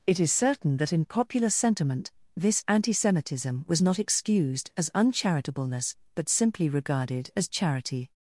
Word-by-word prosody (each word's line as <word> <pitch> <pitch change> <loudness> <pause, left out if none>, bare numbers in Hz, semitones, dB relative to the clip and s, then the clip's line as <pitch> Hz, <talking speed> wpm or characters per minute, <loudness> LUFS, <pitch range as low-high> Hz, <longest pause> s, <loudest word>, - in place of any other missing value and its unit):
It 190 -1 +3
is 165 -5 +3
certain 245 - +2
that 150 +4 -1
in 165 -2 +1
popular 235 +3 0
sentiment, 195 - +1 0.2
this 205 +4 +2
Anti 215 +2 +3
Semitism 145 - -1
was 170 0 +2
not 185 +2 +3
excused 195 -10 0
as 165 -3 -1
uncharitableness, 145 - 0 0.2
but 165 -3 -4
simply 225 -8 +2
regarded 135 -3 -3
as 190 -3 0
charity. 130 - -3
170 Hz, 145 wpm, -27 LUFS, 135-210 Hz, 0.2 s, It